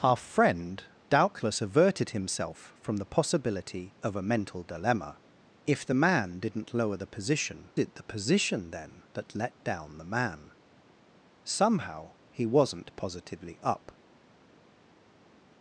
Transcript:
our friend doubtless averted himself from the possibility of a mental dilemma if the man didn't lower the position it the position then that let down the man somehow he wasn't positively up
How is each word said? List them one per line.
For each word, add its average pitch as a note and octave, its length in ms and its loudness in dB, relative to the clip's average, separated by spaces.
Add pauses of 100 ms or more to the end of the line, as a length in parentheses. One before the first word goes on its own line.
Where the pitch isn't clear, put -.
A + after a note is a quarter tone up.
our C3 120 6
friend F#2+ 680 0 (260)
doubtless C#3 520 4
averted B2+ 480 4
himself F#2+ 680 -4
from G#2+ 220 -4
the G2 80 -2
possibility G2+ 960 0
of G2+ 140 -4
a G2 80 -2
mental G2 400 -2
dilemma F2 560 -2 (480)
if C#3+ 180 0
the C#3 80 0
man B2+ 480 2
didn't G#2+ 320 -4
lower A2 240 0
the F#2 100 -8
position F#2+ 720 -4
it - 160 -2
the - 80 -18
position G#2 680 0
then E2 320 -12 (120)
that - 200 -10
let A2+ 300 -6
down D#2 340 -6
the E2 60 -12
man E2+ 480 -4 (920)
somehow F#2+ 680 0 (180)
he - 160 -2
wasn't A#2 500 2
positively F2 680 -10
up - 340 -2 (1600)